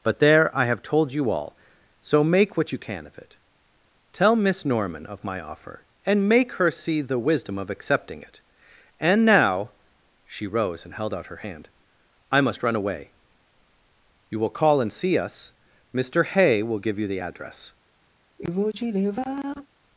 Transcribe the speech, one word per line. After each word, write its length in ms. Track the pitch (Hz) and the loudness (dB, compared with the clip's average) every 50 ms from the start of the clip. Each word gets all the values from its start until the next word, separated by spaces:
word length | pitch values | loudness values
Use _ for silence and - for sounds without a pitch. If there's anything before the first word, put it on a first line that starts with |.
| _ | _
But 160 | 113 104 - | -2 2 4
there, 360 | 147 147 156 156 160 - - | 6 6 8 6 4 4 0
I 100 | 135 127 | -2 0
have 160 | 120 120 101 | 0 0 -4
told 320 | - - - 156 160 131 127 | -2 0 2 2 2 0 -2
you 160 | 151 143 113 | -2 0 0
all, 260 | 92 76 73 73 _ _ _ _ _ _ _ _ _ _ | 0 -2 -4 -8 _ _ _ _ _ _ _ _ _ _
so 220 | _ - - 151 151 | _ 2 4 4 4
make 340 | 160 165 190 208 202 - | 6 4 4 4 2 2
what 140 | 170 156 - | -4 -2 -2
you 80 | 147 - | -4 -8
can 260 | - - 104 85 76 | -8 -10 -10 -10 -10
of 120 | 71 _ | -14 _
it. 200 | - - _ - _ _ _ _ _ _ _ _ _ _ _ _ _ _ _ - | -20 -20 _ -20 _ _ _ _ _ _ _ _ _ _ _ _ _ _ _ -2
Tell 220 | - 185 214 233 | 2 4 4 4
Miss 300 | 233 202 196 180 - - | 4 2 2 0 0 0
Norman 400 | 143 123 113 101 92 80 76 78 | 0 0 0 0 -2 -6 -10 -12
of 200 | 98 104 - - | -14 -14 -10 -8
my 160 | 101 92 92 | -8 -8 -8
offer, 440 | 78 76 80 - - - - - _ _ _ _ _ | -8 -10 -14 -14 -14 -18 -18 -20 _ _ _ _ _
and 240 | 190 202 202 196 202 | 0 2 2 4 4
make 240 | 226 247 254 247 - | 4 4 4 2 -2
her 180 | - 185 165 | 0 0 0
see 300 | - - - 165 160 156 | 0 -2 -4 -2 -2 -2
the 180 | 143 120 135 123 | -2 -2 -2 0
wisdom 400 | 113 143 165 135 - - 98 98 | 2 2 0 0 -2 -6 -6 -6
of 100 | 98 92 | -6 -6
accepting 520 | 98 - - - 143 131 - - 82 73 | -8 -10 -2 -2 -2 -2 -2 -10 -14 -14
it. 200 | - - - - _ _ _ _ _ - - - _ _ _ _ | -16 -20 -20 -20 _ _ _ _ _ -20 -20 -20 _ _ _ _
And 240 | 156 165 196 220 226 | 0 2 4 4 6
now" 460 | 220 214 170 123 101 92 92 107 - _ _ _ _ _ _ _ _ _ _ _ | 6 6 6 6 4 2 0 -4 -8 _ _ _ _ _ _ _ _ _ _ _
she 220 | _ - - 107 | _ -12 -10 -8
rose, 380 | 95 95 113 110 92 85 82 - | -4 -2 0 0 0 -2 -8 -12
and 80 | 87 85 | -14 -10
held 200 | - 110 107 98 | -8 -6 -6 -6
out 140 | 87 82 | -8 -10
her 160 | - 87 85 | -12 -14 -12
hand 280 | - 104 85 76 - _ _ _ _ _ _ _ _ _ _ _ _ _ | -12 -12 -12 -14 -18 _ _ _ _ _ _ _ _ _ _ _ _ _
"I 100 | 135 139 | 2 2
must 200 | 139 120 - - | 2 2 -2 -2
run 140 | - 120 113 | -2 -2 0
away. 380 | 110 98 101 90 73 71 - _ _ _ _ _ _ _ _ _ _ _ _ _ _ _ _ _ _ _ _ _ _ _ _ | 0 -2 -2 -4 -6 -10 -18 _ _ _ _ _ _ _ _ _ _ _ _ _ _ _ _ _ _ _ _ _ _ _ _
You 100 | 110 110 | -4 -4
will 120 | 110 104 | -4 -4
call 300 | - - 156 156 147 143 | 0 2 4 4 4 4
and 120 | 120 107 - | 2 -2 -4
see 240 | - - 185 170 | -4 -2 0 0
us? 360 | 110 87 - - - - - _ _ _ _ _ _ _ _ - | 0 -2 -4 -10 -14 -18 -20 _ _ _ _ _ _ _ _ -4
Mister 320 | 123 127 - - 170 160 | -4 -4 0 0 0 0
Hay 360 | - - 196 190 156 113 104 | 2 4 4 4 6 4 2
will 180 | 107 117 113 104 | 0 -2 -4 -2
give 200 | 98 110 101 101 | -2 -4 -2 -2
you 80 | 107 | -4
the 140 | 98 98 92 | -4 -4 -6
address." 520 | 90 85 73 - 71 69 - - - - _ _ _ _ _ _ _ _ _ _ _ _ _ _ - 175 170 190 208 214 214 - 240 233 208 190 196 202 202 240 262 262 269 277 277 285 285 277 285 _ _ _ _ _ _ | -6 -10 -10 -12 -16 -16 -14 -16 -18 -18 _ _ _ _ _ _ _ _ _ _ _ _ _ _ -8 -4 -2 -2 -2 -2 -4 -4 -6 -4 -2 -2 -2 -2 -2 -4 -6 -6 -6 -6 -6 -8 -10 -10 -14 _ _ _ _ _ _